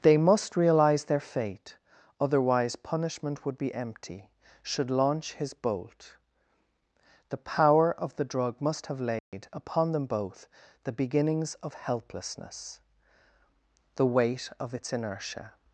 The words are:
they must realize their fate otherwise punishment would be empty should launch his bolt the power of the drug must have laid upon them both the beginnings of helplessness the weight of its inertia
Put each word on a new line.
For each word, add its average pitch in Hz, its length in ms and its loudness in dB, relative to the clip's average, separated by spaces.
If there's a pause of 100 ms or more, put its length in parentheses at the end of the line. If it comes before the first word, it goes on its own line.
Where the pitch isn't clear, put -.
they 151 160 8
must 180 400 4
realize 156 480 6
their 143 140 0
fate - 580 -8 (420)
otherwise 127 560 2
punishment 160 720 -6
would 131 120 -4
be 135 160 -4
empty 110 560 -10 (340)
should 131 260 -4
launch 139 440 0
his 143 200 -6
bolt - 640 -6 (1120)
the - 160 -8
power 160 480 4
of 170 240 -8
the 147 80 -2
drug 123 380 -4
must 151 240 -2
have 131 160 -6
laid 113 500 -6
upon 165 400 -2
them 147 140 0
both 107 420 -4 (360)
the 131 100 -6
beginnings 147 600 0
of - 180 -12
helplessness - 1040 -10 (1160)
the 139 100 2
weight 123 520 0
of 123 160 -8
its - 200 -8
inertia 107 580 -8 (220)